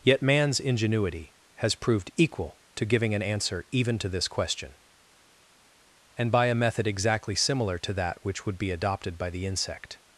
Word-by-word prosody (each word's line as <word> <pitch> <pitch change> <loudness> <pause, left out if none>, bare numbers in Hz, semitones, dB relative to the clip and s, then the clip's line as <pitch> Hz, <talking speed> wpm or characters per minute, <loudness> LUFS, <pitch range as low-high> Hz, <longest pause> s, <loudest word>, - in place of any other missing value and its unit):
Yet 135 +1 +6
man's 140 -1 +5
ingenuity 110 - -1 0.2
has - - +1
proved 105 -6 0
equal 165 -3 +1 0.2
to - - -2
giving 115 -1 +2
an 105 - 0
answer 100 -4 -2
even 120 -3 +1
to 100 - -3
this 90 -1 0
question, - - -3 1.4
and 120 -1 0
by 120 0 +5
a 120 - +3
method 115 -1 +1
exactly 105 +1 0
similar 115 - +2
to 95 +3 -4
that 90 -3 -3
which 100 0 -5
would 105 -4 -3
be 95 0 -3
adopted 95 0 -3
by 90 - -4
the 90 +2 -7
insect. 95 -2 -4
105 Hz, 170 wpm, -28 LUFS, 95-120 Hz, 1.4 s, Yet